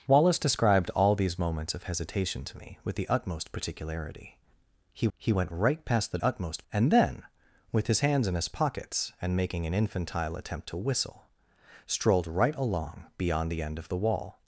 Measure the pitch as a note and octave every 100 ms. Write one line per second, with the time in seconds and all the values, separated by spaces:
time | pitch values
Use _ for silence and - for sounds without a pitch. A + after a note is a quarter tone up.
0 | - C#3 F3 E3+ C#3+ - A2 G2 F2 -
1 | G2 G2+ F#2 E2+ E2+ D#2+ D#2 D#2+ - E2+
2 | E2 G2+ F#2 - - - - - - F#2+
3 | F#2 A#2+ F#2 E2 - - - D#2+ D#2+ D#2+
4 | D#2 - - _ _ _ _ _ _ -
5 | A2+ _ - F#2+ F2+ E2+ A2 D#3+ - A#2
6 | - - A#2 - E2+ - _ G#2 B2+ A#3
7 | D#2+ - - _ _ _ _ A2 G#2+ A2
8 | C#3+ C#3 G#2 F2 - - D3 - - -
9 | - _ F2+ F2+ F#2 F2 E2 F#2 G#2+ F#2
10 | E2 F2 D#2+ E2 - D#2 - F2 A#2 B2+
11 | - - _ _ _ _ - - - -
12 | A2+ F#2 E2+ E2+ B2+ C#3 B2+ F2+ D2 -
13 | - - F2 D#2+ E2 E2 D2+ D#2 - F2+
14 | G#2+ G2+ F#2+ -